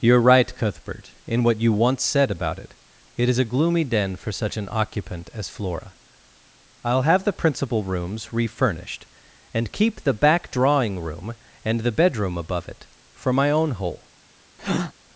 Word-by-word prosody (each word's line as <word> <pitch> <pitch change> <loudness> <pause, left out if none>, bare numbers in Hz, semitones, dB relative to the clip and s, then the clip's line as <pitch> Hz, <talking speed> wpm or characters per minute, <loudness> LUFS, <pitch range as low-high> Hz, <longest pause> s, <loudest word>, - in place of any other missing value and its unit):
You're 120 +1 +6
right, 125 -1 +7
Cuthbert, 105 -4 -6
in 120 +1 +1
what 115 -2 +2
you 115 0 +4
once 120 +4 +2
said 140 -1 +3
about 85 -2 -3
it; - - -15 0.4
it 120 +1 +2
is 125 - +2
a 130 - +3
gloomy 160 +8 +2
den 105 -8 -1
for 100 - -7
such 105 +2 -4
an 105 -2 -4
occupant 105 -6 -4
as 105 -5 -7
Flora. 90 -5 -7 0.9
I'll 125 +2 +2
have 180 +6 +4
the 205 - +1
principal 135 -9 0
rooms 95 +4 -5
refurnished, 115 -4 -2 0.5
and 115 -1 -2
keep 220 +2 0
the 135 - +1
back 150 +9 +4
drawing 125 -7 +2
room 85 +8 -8 0.3
and 115 +1 0
the 120 +1 +1
bedroom 110 - +2
above 85 +1 -5
it - - -15 0.3
for 130 - -2
my 140 +3 +3
own 155 -1 +2
hole. 95 -6 -6
115 Hz, 165 wpm, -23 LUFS, 100-135 Hz, 0.9 s, right